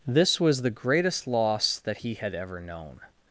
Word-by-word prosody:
This 165 Hz, +8 st, +4 dB
was 155 Hz, -6 st, +3 dB
the 125 Hz, -1 st, -1 dB
greatest 150 Hz, +10 st, 0 dB
loss 110 Hz, -3 st, +1 dB
that 105 Hz, -1 st, -5 dB
he 115 Hz, 0 st, -8 dB
had 105 Hz, -1 st, -7 dB
ever 90 Hz, -1 st, -9 dB
known. 80 Hz, -6 st, -14 dB
115 Hz, 180 wpm, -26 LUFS, 95-135 Hz, -, This